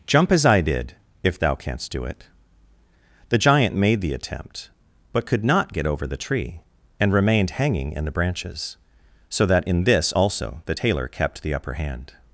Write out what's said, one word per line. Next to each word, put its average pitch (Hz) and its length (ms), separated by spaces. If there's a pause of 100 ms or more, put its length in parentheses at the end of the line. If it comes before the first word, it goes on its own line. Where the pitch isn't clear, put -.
Jump 170 240
as 160 140
I 107 160
did, 67 320 (300)
if 92 160
thou 73 160
canst - 360
do 65 120
it." - 220 (1040)
The 120 80
giant 139 380
made 101 260
the 78 140
attempt, - 560 (420)
but 117 140
could 110 180
not 156 280
get 76 140
over 76 200
the 71 100
tree, 87 460 (380)
and 196 120
remained 107 400
hanging 85 400
in 76 140
the 73 60
branches, 87 640 (520)
so - 180
that 90 220
in 87 160
this 98 280
also 92 540
the 92 100
tailor 82 340
kept - 360
the 76 120
upper 67 200
hand. 67 400 (180)